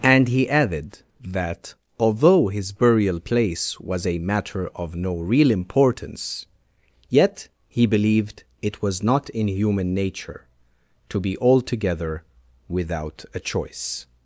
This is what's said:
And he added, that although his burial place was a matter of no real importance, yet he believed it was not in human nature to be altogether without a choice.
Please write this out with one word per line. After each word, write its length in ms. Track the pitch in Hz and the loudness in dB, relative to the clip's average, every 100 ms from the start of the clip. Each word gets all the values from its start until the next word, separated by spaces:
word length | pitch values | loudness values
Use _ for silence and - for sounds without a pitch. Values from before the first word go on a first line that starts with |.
And 240 | 131 131 120 | 6 4 4
he 220 | 127 131 | 2 2
added, 500 | 147 120 80 76 - _ _ | 2 2 -2 -8 -18 _ _
that 520 | 101 92 87 85 - - _ - | -8 -4 -4 -6 -12 -20 _ 0
although 480 | 113 107 151 185 104 | 0 4 4 6 2
his 240 | 101 95 | -2 -6
burial 480 | 98 120 113 101 87 | 2 4 4 2 -2
place 600 | - 120 107 82 - - | -2 0 0 -2 -6 -8
was 280 | - 92 92 | -6 -4 -2
a 100 | 85 | -2
matter 540 | 87 104 - 98 90 | -2 -4 -4 -6 -6
of 200 | - 85 | -6 -8
no 200 | 85 92 | -4 -4
real 360 | 85 87 127 147 | -4 0 2 4
importance, 960 | 98 90 135 135 - - - - - - _ _ _ _ _ _ | 2 0 2 2 2 -10 -10 -10 -10 -14 _ _ _ _ _ _
yet 380 | 127 202 - - _ _ | 2 2 0 -20 _ _
he 180 | - | 0
believed 580 | 117 104 107 107 104 - _ _ | 2 2 2 2 0 -12 _ _
it 180 | 107 - | -8 -4
was 220 | 101 92 | -4 -2
not 260 | 101 139 - | 0 0 -2
in 180 | 117 107 | -4 -2
human 460 | 95 107 98 90 | 0 0 0 0
nature 540 | 95 98 - - - _ _ _ _ _ _ _ | -2 -2 -6 -14 -16 _ _ _ _ _ _ _
to 100 | 101 | -4
be 180 | 95 - | -2 0
altogether 880 | 123 131 123 117 98 85 80 78 _ _ _ _ - | 4 2 2 -4 -2 -2 -4 -6 _ _ _ _ -6
without 560 | 87 82 82 78 - - | -6 -4 -6 -6 -12 -12
a 40 | - | -10
choice. 680 | - 92 71 - - - - _ | -6 -6 -6 -8 -8 -8 -12 _